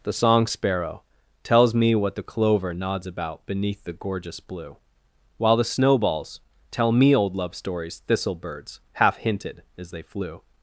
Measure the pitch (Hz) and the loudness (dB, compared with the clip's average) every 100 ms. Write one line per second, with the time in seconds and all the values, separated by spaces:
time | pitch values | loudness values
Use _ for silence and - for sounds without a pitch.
0 | - - 117 113 110 - 101 90 82 85 | -6 0 4 4 2 -2 -2 -2 -6 -10
1 | _ _ _ _ - 117 120 117 117 110 | _ _ _ _ 2 4 4 4 2 2
2 | 98 98 - - 107 104 90 87 95 95 | 0 -4 -10 -2 2 2 0 -6 -6 -6
3 | 92 87 82 80 - 98 101 101 90 85 | -8 -8 -8 -10 -8 -4 -4 -6 -10 -10
4 | 98 95 85 - - 90 73 71 _ _ | -8 -8 -8 -16 -12 -12 -12 -16 _ _
5 | _ _ _ _ 110 117 120 - 135 131 | _ _ _ _ 2 2 2 2 4 4
6 | 101 78 71 - _ _ _ - 117 117 | 2 -2 -8 -18 _ _ _ -2 2 6
7 | 139 135 101 95 90 - 98 87 82 - | 6 6 2 -2 -6 -6 -6 -6 -8 -12
8 | - 113 107 85 87 76 - - _ - | -2 0 0 -6 -10 -12 -16 -20 _ 2
9 | 107 - 113 101 - - _ - 87 82 | 2 2 -4 -4 -8 -14 _ -16 -12 -12
10 | - 101 90 85 _ _ | -10 -8 -8 -10 _ _